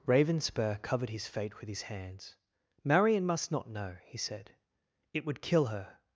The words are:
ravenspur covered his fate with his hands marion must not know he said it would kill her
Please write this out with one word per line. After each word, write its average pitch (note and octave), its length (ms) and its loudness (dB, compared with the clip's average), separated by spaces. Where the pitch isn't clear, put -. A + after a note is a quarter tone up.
ravenspur B2+ 760 4
covered B2 280 -2
his A2 180 -8
fate G#2 320 -6
with G#2+ 100 -10
his G2+ 140 -8
hands F#2+ 540 -12
marion F#3+ 420 4
must E3+ 260 -2
not C#3+ 180 -2
know G2+ 340 -6
he - 140 -14
said G#2+ 340 -8
it D3+ 120 -4
would D3 160 -4
kill D#3 260 4
her G#2 300 -8